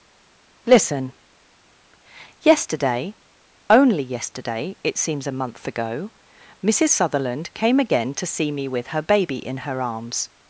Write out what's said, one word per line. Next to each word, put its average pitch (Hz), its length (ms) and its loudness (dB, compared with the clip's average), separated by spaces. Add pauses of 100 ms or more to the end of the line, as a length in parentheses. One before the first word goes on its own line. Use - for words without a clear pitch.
(640)
Listen. 143 460 4 (1300)
Yesterday, 147 760 2 (540)
only 226 340 6
yesterday, 127 800 -6
it 147 160 -2
seems 147 300 -4
a 139 60 -4
month 131 340 -8
ago, 120 440 -6 (500)
Missus 220 320 2
Sutherland 139 640 -2
came 240 240 2
again 139 340 0
to - 140 -6
see 151 240 -2
me 139 160 -4
with 127 200 -4
her 156 140 -4
baby 170 420 0
in 131 140 -6
her 131 240 -6
arms. 117 480 -6 (200)